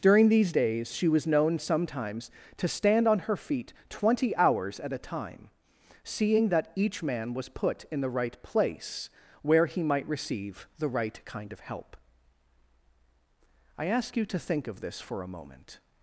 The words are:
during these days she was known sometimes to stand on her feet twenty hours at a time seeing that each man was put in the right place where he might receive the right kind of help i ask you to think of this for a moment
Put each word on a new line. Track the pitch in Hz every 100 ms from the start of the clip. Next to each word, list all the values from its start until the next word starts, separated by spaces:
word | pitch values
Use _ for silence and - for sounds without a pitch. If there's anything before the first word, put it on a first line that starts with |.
during | 190 208 220
these | 220 190
days | 151 117 113 117
she | - 170
was | 156 160
known | 151 156 165
sometimes | - 160 175 143 107 110 - - - -
to | 175
stand | - 202 220 226
on | 214
her | - 202
feet | - 135 - - _
twenty | - 214 240 240 180
hours | 175 110 95 -
at | 139
a | 127
time | - 165 107 - - _ _ _ _ -
seeing | - - 214 220 220
that | 170 156 -
each | 202 -
man | 156 120 113
was | 123 -
put | - 180 - -
in | 147
the | 131
right | 123 123 -
place | - 220 139 78 - - - _ _ -
where | 147 160 165
he | 185
might | 156 143 -
receive | 147 - 107 101 95 - -
the | 151
right | 120 110 -
kind | - 110 104
of | 95
help | - 104 - - _ _ _ _ _ _ _ _ _ _ _ _ _ _ _ _ _ -
i | 160
ask | 240 - 226
you | 214
to | 170
think | - 156 120
of | 95
this | 87 -
for | - 107
a | 92
moment | 90 73 65 - - _ _